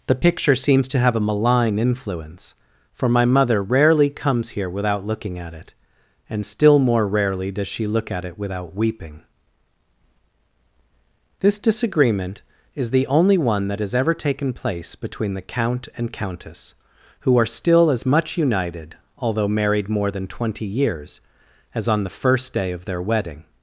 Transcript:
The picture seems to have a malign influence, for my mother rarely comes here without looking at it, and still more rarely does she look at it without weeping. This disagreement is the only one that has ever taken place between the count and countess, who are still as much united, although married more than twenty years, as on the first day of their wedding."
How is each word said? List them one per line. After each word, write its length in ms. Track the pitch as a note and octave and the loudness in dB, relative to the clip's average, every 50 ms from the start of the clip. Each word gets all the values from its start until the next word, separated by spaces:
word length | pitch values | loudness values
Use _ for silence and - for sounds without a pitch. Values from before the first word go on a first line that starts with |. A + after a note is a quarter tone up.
| _ | _
The 80 | - B2+ | -2 -2
picture 400 | B2 - F3 E3+ - - - C3+ | 2 2 0 0 2 2 2 2
seems 320 | - - - C3+ C3 B2+ - | 2 2 2 4 4 2 2
to 100 | - B2+ | 0 2
have 160 | A#2+ B2+ A2+ | 2 2 2
a 60 | A2+ | 2
malign 560 | G#2 G#2 G#2 G#2 A2 A#2+ B2 B2 A#2+ A2+ G2+ | 0 0 0 0 2 2 2 2 2 2 0
influence, 760 | G#2 A#2 B2+ B2 B2+ - G#2 F2+ E2 D#2+ D#2 E2 F2+ - - _ _ _ _ _ _ _ _ _ | 2 2 0 0 -2 -4 -6 -6 -6 -8 -12 -14 -16 -18 -20 _ _ _ _ _ _ _ _ _
for 120 | - C3 | -2 0
my 180 | A#2+ A#2+ A#2+ A#2+ | 2 4 4 4
mother 360 | B2 B2+ C3+ C3+ A#2+ A#2 G2+ | 4 4 4 4 2 2 0
rarely 480 | G2 G2 B2 C3+ D3 D#3+ E3 D3+ D3 C#3+ | 0 0 2 4 4 4 6 4 2 2
comes 420 | C#3+ - - D3 C3 A#2+ A2+ - | 0 -4 -2 -2 0 0 -2 -4
here 180 | - G#2 F#2+ F2+ | -4 -4 -4 -4
without 360 | F2 G2 G2+ G#2+ G2+ G2+ F#2+ | -4 -2 -2 0 -2 -2 -2
looking 320 | G#2 A2+ - - G2 F2+ | -4 -4 -4 -4 -8 -8
at 160 | F2 F2 E2 E2 | -8 -10 -10 -12
it, 200 | D#2 D#2 - _ _ _ _ _ _ _ _ _ _ _ _ | -14 -16 -18 _ _ _ _ _ _ _ _ _ _ _ _
and 160 | A2 G#2+ G#2 | -6 -4 -4
still 360 | - - - D3 D3+ D3 C#3+ | -6 -2 4 6 6 6 6
more 280 | C3+ B2 A#2 A2+ G#2+ | 4 4 2 2 2
rarely 440 | G2 G2+ G#2+ G2+ G2 F#2+ F#2 F#2+ G2 | 2 0 0 0 0 0 -2 -4 -4
does 160 | F#2+ G2+ G2+ | -4 -4 -4
she 180 | - - - A2 | -4 -4 -4 -4
look 260 | G#2 G#2+ A2+ A2 - | 0 0 -2 -2 -2
at 140 | G2+ F2+ F2 | -6 -6 -6
it 120 | F2+ - | -8 -8
without 380 | G#2 G2+ F#2+ F#2+ F#2 F2+ E2 E2+ | -6 -6 -6 -6 -6 -8 -8 -4
weeping. 460 | G2 A2+ A2+ A2 - E2 D#2 D2+ D#2 _ _ _ _ _ _ _ _ _ _ _ _ _ _ _ _ _ _ _ _ _ _ _ _ _ _ _ _ _ _ _ _ _ _ _ _ _ _ _ _ _ _ _ _ | -2 -2 -2 -2 -4 -14 -14 -14 -18 _ _ _ _ _ _ _ _ _ _ _ _ _ _ _ _ _ _ _ _ _ _ _ _ _ _ _ _ _ _ _ _ _ _ _ _ _ _ _ _ _ _ _ _
This 180 | - G3+ G3+ - | 2 2 2 4
disagreement 840 | - A3+ G#3+ - - G3+ - D#3+ C#3 A#2+ G#2+ G2 F#2 F#2 F#2+ - _ _ _ _ _ _ _ | 0 0 2 2 -2 0 2 2 4 4 2 0 -2 -6 -8 -12 _ _ _ _ _ _ _
is 160 | D3+ B2+ A2+ | -6 -4 2
the 160 | B2 C3 B2+ | 2 0 2
only 300 | - C3+ D#3 F3+ G3 G3+ | 4 2 4 4 4 4
one 300 | F3+ D3 A#2+ G#2+ G2+ G2 | 4 4 2 2 2 0
that 120 | G2 G2+ G2 | -2 -2 -2
has 160 | G#2 G2 A2+ | -2 -2 0
ever 180 | B2 C3+ D#3+ E3 | 0 0 0 -2
taken 400 | - - D3 C3+ - C#3+ C3 B2 | 0 -2 -4 -2 -2 -4 -4 -4
place 420 | - - A#2 F#2 E2+ E2 - - | -4 -4 -4 -4 -4 -6 -10 -10
between 380 | _ - A2 - - A2+ G2+ F#2+ | _ -10 -10 -4 -4 -4 -2 -2
the 80 | F#2+ | -6
count 480 | - - - B2 A#2 A#2+ B2 B2 - - - | -8 -6 -4 -2 0 0 -2 -4 -6 -10 -6
and 160 | - A#2+ A#2 - | -6 -6 -6 -4
countess, 640 | - G#2+ F#2+ F2+ E2+ - D#2+ - - - - _ _ _ _ _ _ _ _ _ _ | -6 -6 -6 -6 -8 -12 -16 -14 -14 -14 -16 _ _ _ _ _ _ _ _ _ _
who 160 | - C3 B2+ | 2 4 4
are 80 | A#2+ A2+ | 4 4
still 440 | A2 - - - E3+ E3+ E3+ E3+ D#3+ | 2 -2 -2 2 4 6 6 6 4
as 160 | C3+ A#2 - | 2 0 0
much 320 | C3 C3+ D#3+ - - - | 2 2 2 0 -2 -4
united, 580 | F3 D#3 C3 A2 F#2+ F2+ F2 E2+ E2 D#2 D#2+ - _ _ _ _ | -2 0 0 0 0 -2 -4 -6 -10 -14 -14 -18 _ _ _ _
although 300 | - B2+ A#2 G#2 A2 G#2 | -4 -4 -2 0 0 0
married 420 | G2+ G#2+ G#2+ G#2+ G#2 G#2 G#2 G2 G2+ | 0 2 2 2 2 0 0 0 -2
more 220 | G#2+ G#2 G2+ G2+ | -2 0 0 -2
than 160 | F#2+ G2 F#2+ | -2 -4 -8
twenty 380 | F#2 - - A#2+ A2+ G2+ - A2 | -8 -6 -4 -4 -4 -4 -4 -6
years, 540 | G2 G2+ B2 C#3+ A#2 F2 D2+ D2 D2 - - _ _ _ _ _ _ _ _ _ _ _ | -4 -2 0 0 0 0 -4 -10 -14 -16 -18 _ _ _ _ _ _ _ _ _ _ _
as 140 | A#2 G2+ A2+ | -2 0 2
on 140 | A2 G#2 G2+ | 0 0 0
the 60 | F#2+ | -4
first 440 | - - - B2+ C3 B2+ - - - | -6 -2 2 2 2 2 0 -4 -2
day 180 | A2 F#2+ F#2 | -2 -2 -2
of 140 | F2+ F2 - | -4 -6 -6
their 160 | G2+ F#2 F2+ | -6 -6 -4
wedding." 420 | F2+ G2 A2+ A2 F#2+ E2+ D2 D2 - _ _ _ | -2 -2 -2 -2 -2 -4 -10 -14 -18 _ _ _